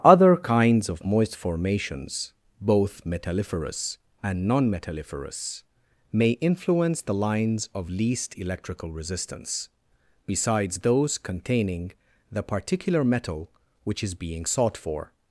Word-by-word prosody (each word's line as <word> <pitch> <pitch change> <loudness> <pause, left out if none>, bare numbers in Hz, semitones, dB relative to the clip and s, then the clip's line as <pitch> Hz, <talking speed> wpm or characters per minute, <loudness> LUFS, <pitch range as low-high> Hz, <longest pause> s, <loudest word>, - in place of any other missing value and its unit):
Other 185 +1 +12
kinds 115 - +4
of 85 0 -7
moist 110 +2 +2
formations, 90 -5 -3 0.3
both 100 -2 +2
metalliferous 85 0 -3 0.2
and 95 -1 -2
non 130 +3 +4
metalliferous, 75 -7 -6 0.5
may 115 +2 +5
influence 170 -1 +2
the 105 - -2
lines 110 +2 0
of 90 -3 -6
least 110 +7 -2
electrical 90 -2 -7
resistance, 85 +3 -5 0.6
besides 100 -2 +1
those 135 +6 +3
containing 95 -3 -2 0.4
the - - -3
particular 185 -4 0
metal 105 -11 0 0.4
which 105 +2 -3
is 100 -4 -3
being 85 -2 -8
sought - - +2
for. 75 -2 -7
100 Hz, 115 wpm, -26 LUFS, 90-120 Hz, 0.6 s, Other